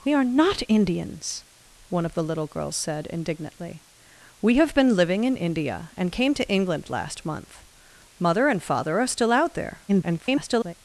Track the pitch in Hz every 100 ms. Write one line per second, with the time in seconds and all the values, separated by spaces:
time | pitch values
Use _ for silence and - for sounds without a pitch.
0 | 277 294 254 262 339 403 - 214 185 170
1 | - 156 - - - - - - - 180
2 | 165 - 160 160 151 160 147 - - 151
3 | 156 165 165 160 151 - 170 170 - -
4 | - - - - 208 247 311 - 262 190
5 | 175 190 247 262 170 160 143 90 165 -
6 | 180 - 262 285 - 196 185 147 - 120
7 | - - 175 147 - - - - - -
8 | - - 175 175 285 202 - 135 147 175
9 | 247 - 226 240 339 - - - - 196
10 | 175 170 - 277 - 233 180 170